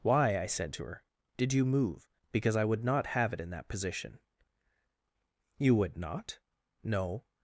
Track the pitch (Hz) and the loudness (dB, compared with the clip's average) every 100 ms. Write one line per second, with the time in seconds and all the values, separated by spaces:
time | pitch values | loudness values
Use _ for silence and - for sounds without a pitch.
0 | 110 139 127 98 90 - 78 69 64 - | 4 4 4 0 -2 -4 -4 -6 -10 -12
1 | _ _ _ - 127 135 131 135 113 73 | _ _ _ -2 2 4 4 2 0 -2
2 | _ _ _ 110 113 110 107 110 120 139 | _ _ _ 0 2 2 2 0 0 0
3 | - 123 113 82 85 85 - 101 95 - | 0 -2 -2 -2 -8 -10 -8 -4 -4 -6
4 | 57 - _ _ _ _ _ _ _ _ | -12 -16 _ _ _ _ _ _ _ _
5 | _ _ _ _ _ _ 139 113 92 82 | _ _ _ _ _ _ 4 4 2 -4
6 | 82 156 - - _ _ _ _ 110 101 | -8 -8 -10 -16 _ _ _ _ -4 -2
7 | 92 101 _ _ | -2 -6 _ _